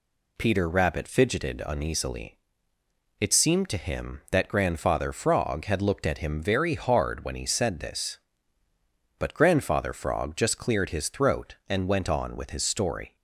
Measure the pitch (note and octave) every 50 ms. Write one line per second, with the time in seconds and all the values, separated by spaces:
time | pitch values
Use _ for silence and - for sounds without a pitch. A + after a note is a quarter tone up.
0 | _ _ _ _ _ _ _ - - A2+ G#2+ G2 E2+ E2 E2 F#2 F#2 F2 - C#2+
1 | - - - - C3 B2 - E2+ - C#2 B1 - - - D2+ D2 D2 D#2+ D#2 -
2 | - C2 A#1+ A#1 A1 G1+ _ _ _ _ _ _ _ _ _ _ _ _ _ _
3 | _ _ _ _ A2 - - - - D#3 E3+ F#3 G3 - - F2+ - - C2+ B1
4 | B1 B1+ B1+ - _ - - F#2+ - - - G#2 G2 F2+ E2 D#2+ - F#2+ D#2+ D#2+
5 | C#2 C#2 C#2 - - D#3+ E3+ A#2+ - - B1+ D#2+ - G2+ - F#2 G2+ G2+ F#2+ -
6 | - F#2 D2 - E2+ D2+ D2 D#2 D#2+ F#2+ G#2+ C3 E3 F3 C#3+ - - - B2 A2
7 | C#2+ A#1+ A1+ - - C2 B1+ B1+ C2 - - - B2 A2+ F2+ C#2+ - - - -
8 | - - - _ _ _ _ _ _ _ _ _ _ _ _ _ _ _ _ _
9 | _ _ _ _ D#2 D2 - - C#3+ F3 F3+ C#3 - - D#2 C2+ C2 B1+ - -
10 | - C#2 A1 G#1+ B1+ D2+ D#2 - A2+ G#2+ - - - - A2+ G2+ F2+ - - D#2
11 | - - - - C#3 B2+ D2+ A#1+ A#1 - - _ _ _ G2 F#2+ F#2 F#2 G2+ G2
12 | F2 - D#2 C#2 B1+ B1 A#1+ A#1+ C2+ - - C#2 - - - - G2+ E2+ A#1 G1+
13 | G#1+ - _ _